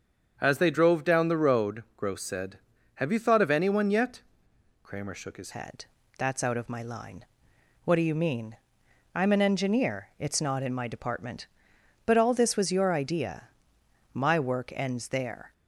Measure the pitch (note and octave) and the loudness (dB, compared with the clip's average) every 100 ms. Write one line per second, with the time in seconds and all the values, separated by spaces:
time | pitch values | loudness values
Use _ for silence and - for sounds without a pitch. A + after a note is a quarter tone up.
0 | _ _ _ _ C3+ C#3+ F3 D3 E3 E3+ | _ _ _ _ 0 2 2 4 4 4
1 | D3 E3 E3 E3 D3+ B2 G#2 A2 - _ | 2 2 2 2 4 4 0 -6 -16 _
2 | G2+ F#2+ - F#2+ F#2+ - _ _ _ - | -6 -6 -6 -6 -8 -12 _ _ _ -6
3 | C3+ A3 A#3 A3 E3 D3+ F#3+ G3+ G#3 G#3 | -2 0 2 4 4 2 2 0 2 2
4 | B3 - _ _ _ _ _ _ - G2+ | 0 -6 _ _ _ _ _ _ -12 -8
5 | G2+ F2+ G2 G2 F#2+ - - - - _ | -8 -10 -12 -14 -12 -10 -12 -14 -20 _
6 | _ - C3 C3 B2+ A#2+ A#2 A#2+ A#2 A2 | _ -6 -4 -2 -2 -4 -6 -10 -10 -12
7 | A2 G#2 - _ _ _ _ _ - E3+ | -12 -18 -20 _ _ _ _ _ 0 2
8 | E3 D#3 E3 A#2 A2 A2 _ _ _ _ | 2 0 0 -2 -8 -16 _ _ _ _
9 | _ E3+ G3 G3+ G3+ F#3+ G3 A3+ C4 G2+ | _ 0 2 4 4 2 2 2 0 -4
10 | - _ D3+ - D3 C3+ C3 B2+ A#2+ B2 | -12 _ -4 -2 -2 -2 -2 -4 -6 -6
11 | B2 A#2 B2 G2+ - _ _ _ _ _ | -6 -6 -8 -12 -16 _ _ _ _ _
12 | - A3+ A3+ B3 A#3 - F3 F#3 F#3+ D#3+ | 2 4 4 4 2 2 0 2 2 2
13 | C3+ E3+ A2 C#2+ - _ _ _ _ _ | 0 -2 -4 -8 -16 _ _ _ _ _
14 | _ A#2+ C#3 E3 B2+ B2+ - - C3+ B2 | _ -2 0 2 0 -4 -4 -6 -4 -6
15 | - C3 B2 G2+ - _ | -4 -4 -4 -10 -16 _